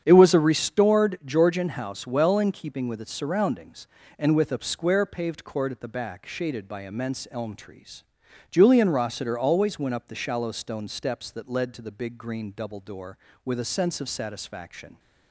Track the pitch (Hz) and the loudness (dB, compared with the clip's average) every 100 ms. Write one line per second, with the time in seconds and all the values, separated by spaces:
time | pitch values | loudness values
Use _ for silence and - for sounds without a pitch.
0 | - 185 180 175 151 151 - - 208 214 | 10 10 10 8 4 2 0 2 4 4
1 | 214 185 135 151 175 175 175 123 104 98 | 2 -2 -2 2 4 2 -4 -6 -8 -10
2 | - 131 165 202 208 - 151 135 123 110 | -4 2 2 2 0 -2 -10 -6 -6 -6
3 | 110 - 143 196 196 - - - - _ | -10 -8 -6 -2 -2 -4 -10 -20 -20 _
4 | - - 151 156 151 123 - - 170 196 | -20 -2 2 2 0 -4 -6 -4 0 0
5 | 202 - 170 156 - 143 135 127 117 127 | 0 -4 -6 -8 -8 -4 -4 -6 -10 -8
6 | 113 90 - - 165 123 98 101 98 107 | -8 -10 -16 -8 -6 -6 -10 -12 -8 -6
7 | 131 135 - 123 113 101 - - - - | -6 -6 -10 -10 -10 -12 -18 -20 -20 -20
8 | _ _ _ - _ 170 214 254 202 139 | _ _ _ -20 _ 6 8 8 4 2
9 | 120 - 120 120 131 175 208 - 139 120 | -2 -4 -4 -2 0 2 0 -2 -4 -4
10 | _ 110 - 120 117 107 - 110 104 - | _ -10 -6 -4 -4 -8 -10 -10 -8 -8
11 | 135 120 - 113 117 127 123 120 110 104 | -8 -8 -10 -14 -6 -4 -4 -6 -14 -8
12 | 120 117 117 113 107 98 107 104 98 95 | -10 -8 -10 -8 -8 -8 -10 -10 -12 -12
13 | 92 - _ _ - 123 120 - 175 - | -12 -16 _ _ -6 -4 -4 -2 -2 -2
14 | 135 - 110 104 - 95 87 - - - | -8 -8 -8 -10 -14 -14 -14 -18 -20 -20
15 | _ _ _ | _ _ _